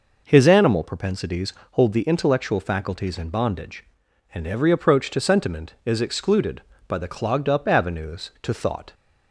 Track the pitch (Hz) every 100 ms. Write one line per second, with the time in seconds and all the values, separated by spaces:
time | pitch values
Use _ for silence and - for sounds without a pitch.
0 | _ _ _ 143 135 196 185 90 - 92
1 | 98 92 87 87 95 - _ - 120 113
2 | 110 165 156 127 - 98 - 95 95 92
3 | 95 85 82 107 120 85 - - _ _
4 | _ _ _ 92 82 110 156 170 - 139
5 | - 139 - 196 - 80 82 _ - 113
6 | 117 - - 208 98 65 _ _ _ 92
7 | 87 - 110 135 139 143 226 151 90 82
8 | 78 78 - _ - 110 92 - - _
9 | _ _ _